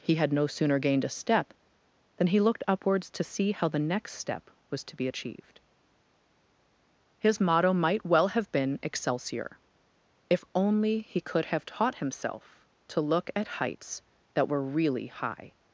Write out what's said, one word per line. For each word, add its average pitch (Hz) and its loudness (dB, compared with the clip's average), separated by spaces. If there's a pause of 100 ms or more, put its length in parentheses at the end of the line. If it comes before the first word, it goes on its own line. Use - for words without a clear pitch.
He 165 2
had 151 2
no 147 2
sooner 143 2
gained 139 2
a - -4
step - 0 (640)
than 180 2
he 190 4
looked 220 2
upwards 190 0
to - -6
see 196 -2
how 180 -2
the 151 0
next 160 -2
step - -10 (200)
was - -8
to - -18
be 131 -4
achieved. - -10 (1600)
His 214 2
motto 180 4
might 180 0
well 170 6
have 208 -2
been 135 0
'Excelsior!' - -6 (720)
if 180 2 (120)
only 214 2
he 202 -4
could - -2
have 160 -2
taught 247 -2
himself - -8 (220)
to - 0
look 156 0
at - -6
heights - -6 (320)
that 135 2
were 143 0
really 135 -2
high. - -10 (200)